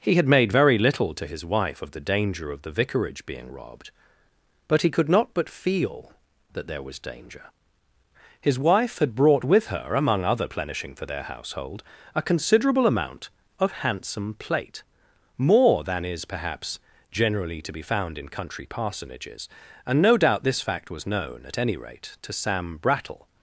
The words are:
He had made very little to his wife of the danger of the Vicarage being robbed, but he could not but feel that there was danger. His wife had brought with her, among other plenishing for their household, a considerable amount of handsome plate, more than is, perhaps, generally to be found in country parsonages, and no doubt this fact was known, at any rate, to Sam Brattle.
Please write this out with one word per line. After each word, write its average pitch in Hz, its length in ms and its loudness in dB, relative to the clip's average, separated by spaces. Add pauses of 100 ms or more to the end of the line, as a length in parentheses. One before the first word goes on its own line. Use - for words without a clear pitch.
He 202 140 2
had 165 120 4
made 131 240 6
very 127 300 6
little 104 360 2
to 80 120 -8
his 78 180 -8
wife 90 380 -2
of 73 80 -12
the 78 100 -10
danger 90 520 -2
of 71 100 -12
the - 80 -8
Vicarage 95 540 -2
being 64 280 -12
robbed, 62 420 -16 (760)
but 156 140 4
he 170 80 4
could 147 180 2
not 196 240 4
but 165 160 -2
feel - 640 -4 (400)
that - 160 -8
there 76 140 -6
was 67 180 -12
danger. 60 440 -14 (960)
His 127 160 2
wife 190 400 2
had 127 180 0
brought 139 280 6
with 185 240 4
her, 73 280 -4
among 113 280 2
other 90 240 0
plenishing 73 500 -8
for 76 100 -8
their 71 160 -6
household, 67 600 -10 (320)
a 156 60 0
considerable 233 680 4
amount 78 420 -2 (300)
of - 240 -2
handsome 104 560 -4
plate, - 420 -6 (560)
more 151 460 6
than 90 200 -2
is, 87 200 -6
perhaps, 85 560 -8 (320)
generally 95 500 -2
to - 100 -12
be 78 100 -10
found 87 360 -4
in 69 100 -10
country - 380 -10
parsonages, 67 840 -8 (380)
and 139 160 2
no 226 160 6
doubt 135 240 2
this 131 180 0
fact 90 300 -6
was 80 160 -10
known, 71 400 -4
at 67 120 -8
any 117 180 0
rate, 60 460 -16
to - 100 -12
Sam 87 460 -4
Brattle. - 500 -2 (140)